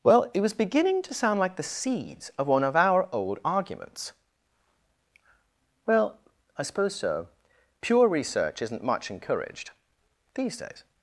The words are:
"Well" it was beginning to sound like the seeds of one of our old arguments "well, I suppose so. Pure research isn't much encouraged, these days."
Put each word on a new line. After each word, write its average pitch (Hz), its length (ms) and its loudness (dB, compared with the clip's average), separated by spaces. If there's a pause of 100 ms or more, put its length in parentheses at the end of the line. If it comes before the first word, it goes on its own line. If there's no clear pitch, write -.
"Well" 220 300 6
it 196 80 2
was 214 120 0
beginning 330 500 2
to - 100 -12
sound 214 260 0
like 185 160 0
the 156 80 -8
seeds - 760 -6
of 139 100 -2
one 135 160 4
of 135 120 0
our 185 360 4
old 98 320 -4
arguments - 680 -6 (1700)
"well, 220 320 2 (380)
I - 60 -6
suppose 196 320 -4
so. 85 340 -4 (520)
Pure 240 280 4
research 110 520 -2
isn't 117 220 -6
much 113 280 -4
encouraged, - 600 -6 (640)
these 262 220 -4
days." - 280 -16 (180)